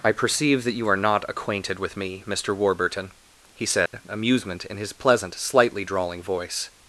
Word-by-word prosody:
"I - - +6
perceive 140 -4 +3
that 120 0 0
you 115 -3 -2
are 95 - +5
not 105 +1 +2
acquainted 100 -4 -4
with 95 - -5
me, 95 -1 -7
Mister 100 -1 -2
Warburton," 95 -1 0 0.4
he - - -5
said, - - +2
amusement 105 -4 0
in 105 - -11
his 100 -1 -6
pleasant, 120 -9 +3
slightly 120 -6 +3
drawling 90 -2 -4
voice. 90 -1 -4
100 Hz, 175 wpm, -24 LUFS, 95-110 Hz, 0.4 s, I